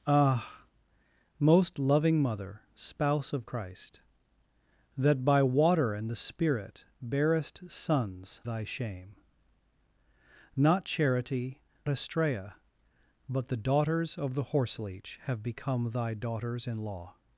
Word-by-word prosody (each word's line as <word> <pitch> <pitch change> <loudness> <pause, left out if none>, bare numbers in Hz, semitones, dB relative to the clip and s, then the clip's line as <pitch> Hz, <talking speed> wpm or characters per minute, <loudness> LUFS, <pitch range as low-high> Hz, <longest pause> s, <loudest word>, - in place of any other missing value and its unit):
Ah! 140 -5 +3 0.7
most 170 +5 +6
loving 150 +3 +4
Mother, 105 -5 -3
Spouse 145 -1 -1
of 130 -6 -4
Christ, 105 -7 -9 1.0
that 135 -1 +3
by 140 0 +6
water 150 0 +4
and 105 +2 -5
the 115 - -4
spirit 135 - -2 0.2
bearest 150 +7 0
sons 100 - -2
thy 115 -2 -5
shame! 100 -4 -7 1.4
Not 160 +7 +5
charity, 130 -3 0 0.3
Astraea, 135 - -1 0.7
but 130 -1 -3
the 130 - -2
daughters 150 +7 +1
of 135 -2 -3
the 145 -2 -1
horseleech 110 -7 -3
have 125 -5 -4
become 120 0 -3
thy 115 -2 -2
daughters 120 +2 -4
in 115 -2 -4
law. 100 -5 -9
130 Hz, 110 wpm, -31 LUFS, 110-145 Hz, 1.4 s, most